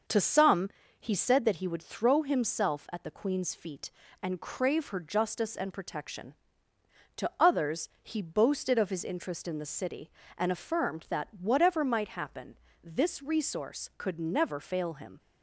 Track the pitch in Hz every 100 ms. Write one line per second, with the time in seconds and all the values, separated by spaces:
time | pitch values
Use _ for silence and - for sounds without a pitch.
0 | _ 208 - - 302 175 196 - _ _
1 | - 196 - 269 226 170 185 165 - -
2 | 233 294 277 269 233 - 190 147 - 175
3 | 170 - 196 185 180 - 175 143 - _
4 | - - 185 180 - - 254 311 - 185
5 | 156 208 220 - 220 - 196 - 180 156
6 | - - - 147 _ _ _ _ _ _
7 | _ - - - 349 202 147 165 - _
8 | - 220 170 185 247 285 - 240 196 185
9 | - 180 - 170 180 156 151 - 180 120
10 | 156 _ - - 180 180 - 339 214 160
11 | - 160 151 180 185 269 349 330 285 233
12 | 214 - 147 131 127 - _ _ 170 160
13 | 349 - 285 320 - 165 135 - - _
14 | - 160 160 208 311 143 - 180 175 143
15 | 110 92 _ _